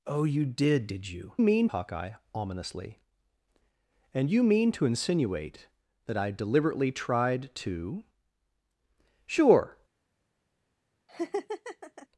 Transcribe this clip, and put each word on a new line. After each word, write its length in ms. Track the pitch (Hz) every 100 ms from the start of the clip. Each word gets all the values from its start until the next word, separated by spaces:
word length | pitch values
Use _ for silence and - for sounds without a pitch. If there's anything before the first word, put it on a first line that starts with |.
| -
"Oh, 160 | 147
you 220 | 156 143
did, 420 | 143 123 143 143 101
did 220 | 98 98
you!" 260 | 87 - -
mean 280 | 214 214 233
Hawkeye 440 | 90 87 85 90 107 _
ominously. 680 | 110 98 92 85 90 95 - _ _ _ _ _ _ _ _ _ _ _
"And 160 | 131 139
you 120 | 226
mean 280 | 240 214 226
to 120 | -
insinuate 840 | 131 120 - 175 117 87 76 - - _ _ _
that 120 | - 104
I 140 | 101
deliberately 600 | 101 107 139 156 - 135
tried 640 | - - 120 123 127 135 -
to" 480 | 107 87 85 185 - _ _ _ _ _ _ _ _ _ _ _ -
"Sure!" 520 | - 294 170 - - _ _ _ _ _ _ _ _ _ _ _ _ _ - 339 403 - 381 - - 311 - 285